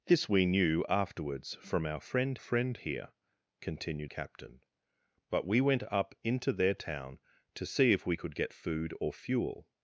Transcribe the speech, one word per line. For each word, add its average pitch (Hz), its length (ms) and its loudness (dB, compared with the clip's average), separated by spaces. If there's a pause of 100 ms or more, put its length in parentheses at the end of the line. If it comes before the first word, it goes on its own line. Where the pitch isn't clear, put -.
This 175 200 4
we 95 200 6
knew 87 420 4
afterwards 80 720 -2
from 82 240 -2
our 76 140 -2
friend 131 360 -2
friend 123 380 -2
here," 65 380 -8 (480)
continued 76 500 -6
captain." 69 560 -12 (680)
But 87 160 0
we 117 160 2
went 135 220 2
up 98 380 -2
into 123 300 0
their 95 220 2
town 69 440 -8 (360)
to 90 100 -6
see 127 280 4
if 92 120 2
we 87 140 0
could 78 180 -8
get 80 160 -4
food 80 480 -4
or 76 140 -2
fuel. - 560 -4 (140)